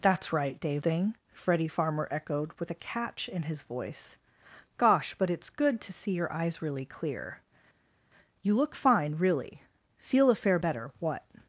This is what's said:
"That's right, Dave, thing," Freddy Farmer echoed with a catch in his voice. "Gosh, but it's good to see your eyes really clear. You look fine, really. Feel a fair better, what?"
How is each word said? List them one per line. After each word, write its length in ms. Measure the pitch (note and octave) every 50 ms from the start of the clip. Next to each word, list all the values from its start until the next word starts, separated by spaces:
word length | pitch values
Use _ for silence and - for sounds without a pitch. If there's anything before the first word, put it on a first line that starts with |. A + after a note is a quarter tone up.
"That's 320 | - G3 F#3 - - - -
right, 260 | D3+ C#3+ C#3 - -
Dave, 240 | - D3+ C#3+ D3
thing," 340 | C#3+ E3+ D#3+ E3+ F#3 G#3+ A3 _ _ _
Freddy 360 | _ - - - F3 E3 E3
Farmer 440 | D#3 - - D#3+ D#3+ D3+ D3+ D3+ -
echoed 420 | C#3 D3+ - - D3+ D3 D3+ D#3+ - -
with 120 | E3+ -
a 100 | E3 _
catch 480 | - - - A#3 A#3 A3+ - - - -
in 140 | - F3
his 200 | D3+ D#3 D#3+ C#3
voice. 540 | - _ A#2+ B2+ G#2 G2 D3 - - - - _ _ _ _ _ _ - - - - _ _
"Gosh, 380 | - A#3+ A3+ G3 D3+ - - -
but 160 | - F#3+ E3+
it's 180 | F3 E3+ - -
good 320 | _ - D4 C#4+ B3 A3
to 100 | - -
see 180 | F3+ - - G#3
your 220 | F#3 E3+ F3 -
eyes 300 | - E3 E3 E3+ E3 -
really 220 | D#3+ D3+ C#3 C3+ C3+
clear. 560 | - - - - D3+ B2+ F2 C2 F2+ - - _ _ _ _ _ _ _ _ _ _ _ _ _ _ _ - _ _ _ _
You 120 | - G3 G#3
look 200 | A3+ D4 D4+ -
fine, 400 | - - C4+ A#3+ F#3 D3 D3+ D3+
really. 480 | D#3 F3+ F#3 F3 C3+ - - - - - _ _ _ _ _ _
Feel 320 | _ - - - C4 C4+ C4
a 60 | A3+
fair 240 | - - G3+ F#3 E3+
better, 300 | - - C#3 A#2 A2+ C3+ _ -
what?" 260 | F3 D#3+ C#3 - _ _ - - -